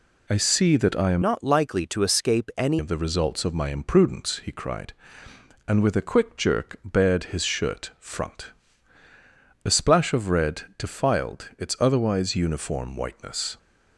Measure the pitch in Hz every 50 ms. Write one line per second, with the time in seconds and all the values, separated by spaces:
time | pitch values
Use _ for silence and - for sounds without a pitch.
0 | _ _ _ _ _ _ 104 101 - - - - 185 175 156 127 107 92 - -
1 | 95 92 90 87 90 208 233 - - 135 139 151 151 - - 95 82 - - 107
2 | 101 92 - - - 127 113 117 117 - - - 123 139 156 160 151 - 87 78
3 | 82 80 80 90 80 71 - - - 90 82 82 73 71 71 73 71 - - 185
4 | 185 - 62 67 - - - - - - - - - 65 62 52 50 - - _
5 | - - - - - - - - - _ - _ _ - 107 104 104 107 95 101
6 | - - - 240 226 - _ - - 95 65 57 - _ - _ - 95 - 98
7 | 95 92 90 87 - - - 87 - - - - 85 65 50 - - - - _
8 | - - - - - - - - - - - _ _ _ _ _ _ _ _ -
9 | - - - - - - _ _ _ _ _ _ _ 104 - - - 143 156 175
10 | 160 - - 123 107 95 90 85 80 76 78 - - - _ - - - - -
11 | - 135 117 80 65 - - - - - - _ - - - - - 131 135 123
12 | 117 110 101 95 92 90 - 90 87 82 78 73 - - 78 65 64 62 65 62
13 | 64 64 - _ - 50 - - - - - _ _ _ _ _ _ _ _